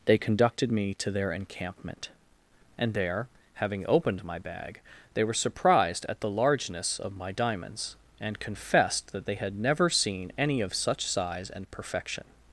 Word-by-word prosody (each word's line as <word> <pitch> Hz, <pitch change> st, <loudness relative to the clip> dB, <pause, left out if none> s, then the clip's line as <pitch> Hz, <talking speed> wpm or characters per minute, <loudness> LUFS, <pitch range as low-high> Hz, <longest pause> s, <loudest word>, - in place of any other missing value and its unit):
They 110 Hz, -, +8 dB
conducted 120 Hz, +4 st, +3 dB
me 100 Hz, -3 st, 0 dB
to 100 Hz, -, -2 dB
their 100 Hz, -1 st, -1 dB
encampment; 95 Hz, 0 st, -8 dB, 0.7 s
and 120 Hz, -2 st, -1 dB
there, 105 Hz, +5 st, -1 dB, 0.3 s
having 100 Hz, -3 st, -3 dB
opened 115 Hz, -, +3 dB
my 85 Hz, -1 st, -7 dB
bag, -, -, -10 dB, 0.4 s
they 110 Hz, -, +3 dB
were 115 Hz, +1 st, -2 dB
surprised -, -, +4 dB
at -, -, -5 dB
the 110 Hz, -, -2 dB
largeness 110 Hz, -5 st, +1 dB
of 95 Hz, +1 st, -8 dB
my 95 Hz, +1 st, -7 dB
diamonds, 110 Hz, -4 st, -3 dB, 0.2 s
and 105 Hz, 0 st, -5 dB
confessed 100 Hz, -3 st, +2 dB
that -, -, -8 dB
they 100 Hz, -, -1 dB
had 100 Hz, 0 st, -5 dB
never 150 Hz, +9 st, +4 dB
seen 95 Hz, -, +2 dB
any 140 Hz, -3 st, +2 dB
of 95 Hz, -2 st, -3 dB
such -, -, 0 dB
size 90 Hz, +2 st, -2 dB
and 95 Hz, 0 st, -12 dB
perfection. -, -, -5 dB
105 Hz, 165 wpm, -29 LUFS, 95-115 Hz, 0.7 s, They